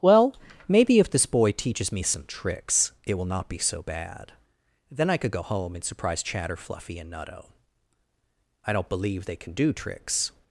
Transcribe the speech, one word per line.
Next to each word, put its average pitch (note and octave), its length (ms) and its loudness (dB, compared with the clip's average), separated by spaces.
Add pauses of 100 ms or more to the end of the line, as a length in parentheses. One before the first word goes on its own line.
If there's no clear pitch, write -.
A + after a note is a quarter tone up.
"Well, A3 340 8 (320)
maybe G#3 320 6
if F#3 100 6
this - 160 2
boy A2+ 260 4
teaches - 400 -4
me G2 100 -4
some D#2 240 -2
tricks, - 680 -2 (140)
it G#2 80 -2
will F#2 120 -2
not F#2 220 -4
be F2+ 100 -10
so - 240 -4
bad. E2 520 -10 (560)
Then D3+ 200 0
I F3 80 2
could A2+ 140 -2
go F2 120 -6
home F2+ 320 -4
and E2+ 80 -10
surprise - 400 -4
Chatter, E2+ 340 -6
Fluffy - 420 -12
and D#2+ 120 -14
Nutto. D#2+ 400 -14 (1120)
I G#2+ 80 -2
don't G2 160 -2
believe F#2+ 360 -4
they F2 100 -8
can - 180 -16
do C#3+ 200 2
tricks." - 580 -6 (180)